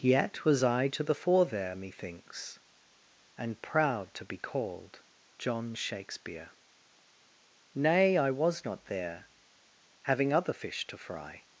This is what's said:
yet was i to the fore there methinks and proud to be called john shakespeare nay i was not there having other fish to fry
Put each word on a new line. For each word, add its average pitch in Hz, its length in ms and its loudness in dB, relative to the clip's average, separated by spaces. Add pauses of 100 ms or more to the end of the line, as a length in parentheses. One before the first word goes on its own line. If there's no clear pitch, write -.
yet 135 420 2
was 139 180 6
i 127 240 4 (100)
to 151 60 -4
the 151 100 0
fore 180 320 4
there 98 300 -4
methinks 92 800 -12 (800)
and 117 240 -6
proud 127 540 0
to 107 100 -10
be 95 140 -8
called 90 640 -6 (340)
john 117 380 -4
shakespeare 87 800 -8 (1200)
nay 180 420 4
i 139 140 4
was 156 340 0
not 104 220 -6
there 90 420 -6 (800)
having 139 240 2
other 156 200 2
fish - 340 -8
to 101 100 -12
fry 78 460 -12 (160)